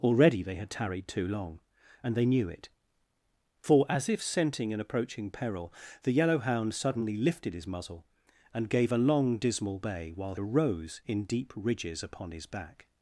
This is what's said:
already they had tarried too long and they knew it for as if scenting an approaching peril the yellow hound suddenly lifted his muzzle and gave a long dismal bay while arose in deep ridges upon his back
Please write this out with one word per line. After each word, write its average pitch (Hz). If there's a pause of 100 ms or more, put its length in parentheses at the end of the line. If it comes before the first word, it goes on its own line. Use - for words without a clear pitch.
already 120
they 92
had 95
tarried 95
too 92
long 92 (440)
and 117
they 120
knew 123
it - (880)
for 143
as 143
if 220
scenting 139
an 107
approaching 113
peril 95 (320)
the 131
yellow 160
hound 113
suddenly 117
lifted 113
his 82
muzzle 87 (480)
and 117
gave 123
a 123
long 131
dismal 104
bay 87
while 95
arose 101
in 104
deep 120
ridges 101
upon -
his 82
back 85 (140)